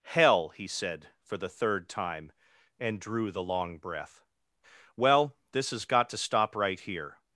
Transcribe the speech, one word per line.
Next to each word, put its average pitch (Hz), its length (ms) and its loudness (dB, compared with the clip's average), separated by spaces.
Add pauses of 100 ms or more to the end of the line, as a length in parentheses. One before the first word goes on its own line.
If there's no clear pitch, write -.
"Hell!" 113 460 4
he 98 180 -12
said 85 400 -8 (160)
for - 140 -8
the 90 120 -6
third 98 380 -2
time, 80 440 -6 (480)
and 110 200 -4
drew 107 320 -4
the 92 120 -4
long 90 340 -4
breath. 80 440 -10 (760)
"Well, 139 400 4 (140)
this 131 200 -2
has 113 140 -8
got 120 240 4
to 110 80 -10
stop 107 380 0
right 98 240 0
here!" 82 420 -10 (140)